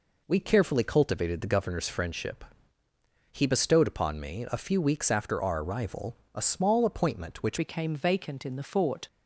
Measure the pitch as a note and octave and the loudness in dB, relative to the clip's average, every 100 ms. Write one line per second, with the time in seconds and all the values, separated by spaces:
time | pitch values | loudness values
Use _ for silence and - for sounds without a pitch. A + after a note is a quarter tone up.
0 | _ _ - F#3 - G#3 F3+ C3+ A2+ D3+ | _ _ -2 -2 4 4 6 2 4 4
1 | C#3 F2+ E2+ E2+ G#2+ G2+ F#2+ F2 - - | 4 0 0 -2 0 0 0 -4 -4 -4
2 | F2 - - - - - _ _ _ _ | -4 -4 -8 -8 -16 -20 _ _ _ _
3 | _ _ _ - C3+ C3 - E3 A#2+ - | _ _ _ -2 2 2 4 6 6 2
4 | D#2+ D2+ C#2+ F#2 A#2+ A#2+ - F#3+ C#3+ D3+ | -2 -2 -8 -8 -6 -6 0 0 2 0
5 | - G#2+ - F#2+ F#2+ D#2+ D#2 A2 G#2 - | 0 0 0 -2 0 -2 -2 -4 -4 -6
6 | A2+ - _ A2 - - F#3 A#3 A3+ - | -8 -10 _ -4 -4 0 2 4 2 2
7 | E3 G2 E2 - A2 - D#3 - D#3+ D3+ | -2 -2 -10 -4 -4 -2 -4 -4 -4 0
8 | F3 F#3+ - C#3 C#3 B2+ B2+ G3+ D#3+ A2+ | 0 0 -4 -8 -8 -8 -4 0 0 -2
9 | - _ | -10 _